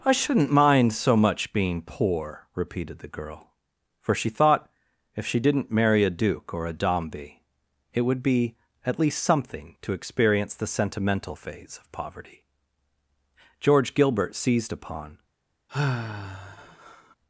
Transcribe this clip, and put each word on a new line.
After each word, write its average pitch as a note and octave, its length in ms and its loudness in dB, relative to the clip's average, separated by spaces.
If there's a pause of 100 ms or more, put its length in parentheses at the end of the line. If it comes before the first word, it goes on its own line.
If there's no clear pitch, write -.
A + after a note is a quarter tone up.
"I C4 100 2
shouldn't A#3 380 2
mind C#3+ 420 6
so A#2+ 220 2
much G#2+ 380 2
being F2+ 300 -2
poor," D#2+ 720 -4
repeated F2 440 -8
the - 80 -14
girl; - 460 -12 (460)
for - 160 0
she - 160 -4
thought, D3+ 360 2 (480)
if G#2+ 120 -6
she A#2+ 120 -2
didn't C#3 300 0
marry A2 340 4
a G2 60 4
duke F2+ 460 -2
or E2 100 -4
a E2 80 -6
Dombey, D#2+ 680 -4 (500)
it A#2+ 80 0
would B2+ 220 -2
be B2 320 0 (280)
at B2+ 140 -4
least D3+ 260 0
something A#2+ 600 -2
to - 100 -4
experience G#2 640 0
the - 100 -6
sentimental G2 680 -2
phase - 440 -16
of - 120 -20
poverty. - 560 -14 (1120)
George C#3+ 340 4
Gilbert B2 420 2
seized A#2+ 380 0
upon D#2 460 -12 (2000)